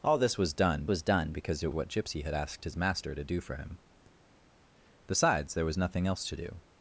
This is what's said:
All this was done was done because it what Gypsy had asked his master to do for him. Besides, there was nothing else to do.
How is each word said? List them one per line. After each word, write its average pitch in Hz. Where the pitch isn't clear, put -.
All 151
this 123
was 87
done 78
was 92
done 85
because 78
it 82
what 78
Gypsy 85
had 78
asked 73
his 76
master 85
to 73
do 87
for 71
him. 80
Besides, 90
there 82
was 80
nothing 90
else 95
to -
do. 85